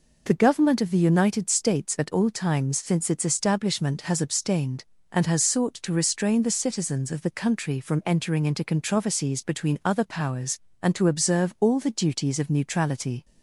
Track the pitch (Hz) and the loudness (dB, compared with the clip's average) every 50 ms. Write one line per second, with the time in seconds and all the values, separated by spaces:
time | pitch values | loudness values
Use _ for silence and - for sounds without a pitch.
0 | _ _ _ _ _ - 185 - 220 254 285 - 302 294 269 - 226 175 185 180 | _ _ _ _ _ -2 2 4 6 4 6 6 4 4 4 2 0 0 2 4
1 | 170 165 165 180 185 208 - 220 185 - - - - 226 190 143 - - - - | 4 6 6 4 4 2 0 -2 -4 -2 -4 0 0 0 0 0 -2 -4 -4 -4
2 | 151 - - 185 208 226 - - 185 175 156 139 135 135 139 - - - 190 165 | -4 -2 0 0 0 0 -2 -2 -2 0 0 0 0 0 -2 -4 -2 -2 -2 -2
3 | - - 160 - - 165 - - - 202 202 202 214 196 - - 160 143 139 - | 0 -2 -2 -2 0 -4 -2 0 0 0 0 0 0 -2 -2 0 -2 -2 -2 -4
4 | - - 175 160 160 139 - - - - 190 165 139 131 127 131 - _ - _ | -4 -4 -2 -2 -2 -2 -2 -4 -2 0 0 0 0 -2 -4 -8 -10 _ -20 _
5 | _ _ - 180 165 165 165 156 - - - 254 247 220 - - - - 170 165 | _ _ -2 0 0 2 2 0 0 0 0 0 -2 -2 -4 -8 -6 -2 0 0
6 | 160 - - - 202 208 220 226 226 233 - - - 254 - - 170 - 147 135 | 0 0 -2 -2 0 2 2 2 2 0 -2 -2 -2 -4 -4 -4 -4 -4 -2 -4
7 | 135 131 160 147 - 175 _ - 190 233 226 - - 156 139 131 - - 156 156 | -4 -4 -6 -4 -4 -6 _ -2 -2 -2 -2 0 -2 -4 -4 -4 -2 -2 -2 -2
8 | - 180 175 165 - - 160 156 151 151 147 - - - 165 156 - - 196 214 | 0 0 0 0 0 0 0 0 2 0 0 -2 -2 -2 -2 -2 0 0 0 0
9 | 208 208 - - 151 135 135 131 - - 156 - - 151 147 - _ 180 202 226 | 0 0 -2 -2 -2 -2 -4 -4 -4 -6 -6 -2 0 -2 -2 0 _ 0 0 0
10 | 226 _ - 170 151 135 127 127 127 131 - - - - - _ - 180 175 - | -2 _ -2 -4 -4 -2 -4 -4 -4 -6 -8 -8 -10 -20 -16 _ 0 0 2 4
11 | 196 170 156 160 - 180 175 175 180 180 - _ 208 220 247 269 262 285 220 - | 2 2 4 2 2 2 2 2 2 0 0 _ 2 2 2 2 -2 -2 -2 0
12 | 185 160 135 - 151 139 135 151 147 143 147 143 135 - - 175 160 147 135 - | 0 0 0 0 -2 -2 0 0 0 0 0 0 0 0 -2 -2 0 0 -2 -4
13 | - 135 123 123 _ _ _ _ | -4 -6 -6 -6 _ _ _ _